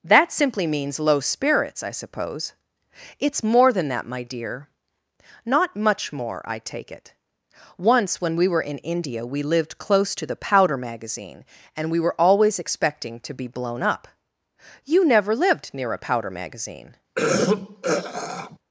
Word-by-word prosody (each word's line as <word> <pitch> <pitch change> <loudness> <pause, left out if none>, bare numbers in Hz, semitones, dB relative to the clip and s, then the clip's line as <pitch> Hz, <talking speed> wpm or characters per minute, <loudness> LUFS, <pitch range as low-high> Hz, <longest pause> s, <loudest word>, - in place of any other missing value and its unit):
"That 345 - +8
simply 250 - +1
means 145 -3 -3
low 155 -1 +4
spirits, 280 - +1
I - - -5
suppose?" - - -6 0.7
"It's 290 -4 -1
more 245 +4 +7
than 180 -10 -1
that, 125 -3 -4
my 125 0 -6
dear." 125 +3 -8 0.8
"Not 295 +9 +2
much 210 -1 +1
more, 125 -6 -6
I - - -5
take - - -10
it." - - -16 0.6
"Once 220 0 +3
when 165 -2 -1
we 175 +2 +4
were 170 -4 +1
in 145 -1 -7
India 145 -8 -5
we 140 +3 -4
lived 160 +1 0
close 200 -1 +2
to - - -5
the - - -7
powder 190 -8 +5
magazine, 115 -3 -9 0.3
and 155 +1 -3
we 165 - +1
were 170 0 -1
always 200 +4 +6
expecting 150 -8 -3
to 145 - -10
be 130 -1 -7
blown 120 0 -6
up. - - 0 0.8
You 350 +6 +4
never 215 -6 +5
lived 365 +10 +2
near - - -4
a - - -7
powder - - -2
magazine." - - -10
165 Hz, 155 wpm, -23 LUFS, 135-215 Hz, 0.8 s, That